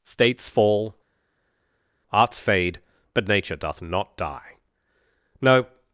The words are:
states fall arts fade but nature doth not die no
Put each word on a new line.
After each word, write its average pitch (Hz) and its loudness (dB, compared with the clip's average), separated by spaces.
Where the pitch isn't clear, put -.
states - 0
fall 104 0
arts 110 2
fade 90 -2
but 107 -2
nature 98 -2
doth 76 -10
not 90 -6
die 73 -10
no 131 4